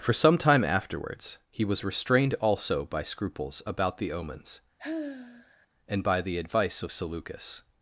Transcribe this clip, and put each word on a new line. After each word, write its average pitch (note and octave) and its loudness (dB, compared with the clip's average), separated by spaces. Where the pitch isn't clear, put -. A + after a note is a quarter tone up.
For A#2+ 2
some D#3+ 6
time C#3+ 6
afterwards, - -4
he - -2
was G2 0
restrained B2+ 2
also G2 2
by D2+ -4
scruples - -4
about F#2 -2
the E2 -2
omens, D2 -8
and G2 -2
by F#2 2
the F2 -4
advice F#2 0
of E2+ -6
Seleucus. - -6